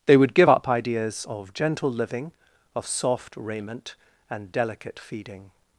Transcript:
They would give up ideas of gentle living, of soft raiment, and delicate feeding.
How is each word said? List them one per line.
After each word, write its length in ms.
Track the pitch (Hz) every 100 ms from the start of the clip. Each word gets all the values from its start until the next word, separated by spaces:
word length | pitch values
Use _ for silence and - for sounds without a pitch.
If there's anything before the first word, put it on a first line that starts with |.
| -
They 100 | 139
would 160 | 131
give 160 | - 175
up 220 | 131 -
ideas 580 | 120 117 113 110 -
of 280 | - 107 95
gentle 380 | - 156 156 147
living, 420 | 117 117 123 156 _ _ _ _
of 120 | 120 -
soft 500 | - 135 123 - -
raiment, 580 | 110 107 104 120 - - _ _ _
and 220 | 110 98
delicate 480 | 123 113 104 104 -
feeding. 520 | - 110 101 98 98 _ _